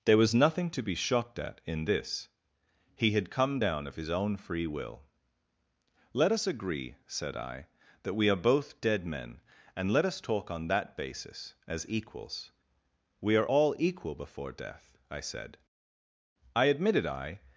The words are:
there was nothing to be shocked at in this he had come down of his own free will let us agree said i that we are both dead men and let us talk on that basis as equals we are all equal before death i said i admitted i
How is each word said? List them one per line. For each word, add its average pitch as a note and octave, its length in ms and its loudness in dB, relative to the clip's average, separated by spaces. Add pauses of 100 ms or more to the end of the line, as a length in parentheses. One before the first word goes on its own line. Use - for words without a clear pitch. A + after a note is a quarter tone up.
there A2 120 8
was A2 160 6
nothing D#3+ 380 4
to C#3 100 -4
be F#2 140 -2
shocked - 420 -2
at - 280 -8
in D#2+ 200 -4
this - 420 -2 (680)
he A2 160 2
had G#2 180 0
come C#3 300 0
down E2 300 0
of C#2 100 -10
his D#2+ 120 -6
own G2 280 0
free E2+ 300 -4
will B1 360 -8 (1120)
let D#3 180 2
us A3 160 -2
agree F2 480 -4 (100)
said C#2+ 320 -8
i B1 300 -10 (380)
that G2 100 -4
we G#2+ 160 6
are G2 60 6
both B2+ 440 2
dead G#2+ 240 2
men B1+ 360 -6 (340)
and F#2+ 160 -2
let D3 140 4
us F#3 160 -4
talk G#2 320 -4
on E2 160 -6
that G2 280 -2
basis - 580 -10 (120)
as E2 220 -6
equals - 640 -8 (680)
we G#2+ 140 4
are G#2+ 120 4
all D3 340 4
equal D#3+ 380 -2
before C#2 360 -10
death - 460 -14 (140)
i D2 100 -8
said - 380 -12 (960)
i B2+ 100 6
admitted C#3+ 400 2
i C#2+ 360 -6 (160)